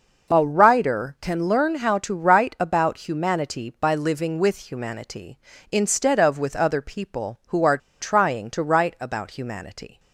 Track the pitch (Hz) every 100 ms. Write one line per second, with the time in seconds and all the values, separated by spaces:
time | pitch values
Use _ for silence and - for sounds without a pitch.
0 | _ _ _ 165 151 151 214 247 147 110
1 | 127 - - 170 170 226 311 311 233 202
2 | - 180 170 190 254 - 170 170 160 -
3 | - 151 180 175 147 135 117 _ 156 156
4 | 151 147 165 160 196 - - 123 120 110
5 | - - 87 - _ - _ 208 202 -
6 | 269 262 160 143 139 - 160 151 - -
7 | 196 127 104 117 _ 175 160 143 _ _
8 | - 208 185 117 107 - 151 160 170 -
9 | 127 117 98 - 123 104 - - - _
10 | _